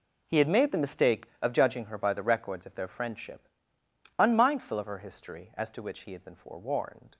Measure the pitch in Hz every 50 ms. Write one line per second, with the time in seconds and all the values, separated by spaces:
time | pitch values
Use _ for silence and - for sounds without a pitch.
0 | _ _ _ _ _ _ 170 156 147 147 175 233 285 294 - 165 143 139 - -
1 | 151 123 113 101 - _ _ _ - 123 123 156 135 123 117 127 110 104 110 98
2 | - 101 98 101 98 113 117 113 - - 95 90 - 95 _ - 92 90 - -
3 | 120 117 110 - - - - - _ _ _ _ _ _ _ _ _ _ _ _
4 | _ _ _ - 196 240 233 220 240 269 302 - - - 113 104 104 107 101 92
5 | 95 98 - - - - 82 85 92 101 - - 113 - - 123 104 104 92 -
6 | - 104 92 90 _ 92 87 _ _ - 71 85 101 127 143 123 95 - - -
7 | - 113 _